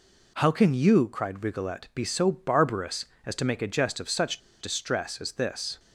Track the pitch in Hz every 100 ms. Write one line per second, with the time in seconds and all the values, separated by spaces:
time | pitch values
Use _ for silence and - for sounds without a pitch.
0 | _ _ _ - 147 156 202 127 160 214
1 | 110 - 101 98 107 101 95 87 - -
2 | 113 - 185 160 - 131 156 104 87 -
3 | - _ - - 127 117 107 123 123 -
4 | 90 - 165 - _ _ - - - 113
5 | 82 - - - 120 - - - _